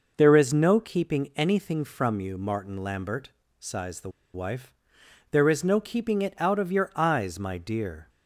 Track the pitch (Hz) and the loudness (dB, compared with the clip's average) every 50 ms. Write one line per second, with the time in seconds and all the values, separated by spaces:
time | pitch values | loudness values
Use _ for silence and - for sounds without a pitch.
0 | _ _ _ - 151 147 147 151 143 123 151 151 156 175 208 226 226 - - 180 | _ _ _ 6 8 8 8 8 6 4 2 2 4 4 4 2 2 -2 -4 -4
1 | 165 - 156 143 143 - _ - 151 170 208 196 - - 165 156 143 - - - | -2 -2 -2 -4 -4 -4 _ -2 0 0 0 -2 -2 -4 -6 -6 -6 -8 -6 -4
2 | 135 117 107 101 92 95 95 92 98 104 101 101 95 98 98 98 95 98 98 95 | -2 -2 -2 -2 -6 -6 -8 -6 -4 -4 -4 -6 -6 -8 -10 -8 -6 -6 -6 -6
3 | 95 98 107 135 - - _ _ _ _ _ _ - - - 101 90 90 85 - | -6 -6 -8 -8 -8 -14 _ _ _ _ _ _ -14 -10 -8 -8 -8 -8 -10 -12
4 | - 95 - _ _ _ - 90 90 95 117 127 127 _ _ _ _ _ _ _ | -14 -16 -16 _ _ _ -12 -10 -8 -8 -8 -8 -10 _ _ _ _ _ _ _
5 | - - - _ _ _ - 151 143 156 160 147 175 180 202 214 208 - - 240 | -20 -20 -20 _ _ _ 2 4 4 4 2 2 0 0 0 0 0 -4 -6 -6
6 | 226 - 214 202 196 190 - - 165 185 202 202 196 175 190 190 143 - _ - | -2 -2 -2 -2 -2 -4 -4 -2 -2 -2 0 -2 -2 -2 0 -2 -2 -2 _ -2
7 | 160 165 156 127 101 92 82 87 101 95 92 90 82 - 110 113 107 92 78 78 | 0 0 0 0 -2 -4 -6 -8 -8 -8 -8 -8 -8 -6 -4 -4 -4 -6 -8 -12
8 | 78 _ _ _ _ | -18 _ _ _ _